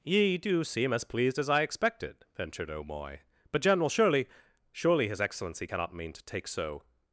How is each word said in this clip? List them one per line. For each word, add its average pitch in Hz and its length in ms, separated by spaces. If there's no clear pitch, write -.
"Ye 190 340
do 175 260
seem 127 300
as 117 100
pleased 127 340
as 139 120
I 143 120
expected," - 640
ventured 82 340
O'Moy. 73 500
"But, - 100
General, 175 280
surely... 151 380
surely 160 360
his 101 140
Excellency 98 460
cannot 87 300
mean 82 180
to - 100
take - 240
so... 76 360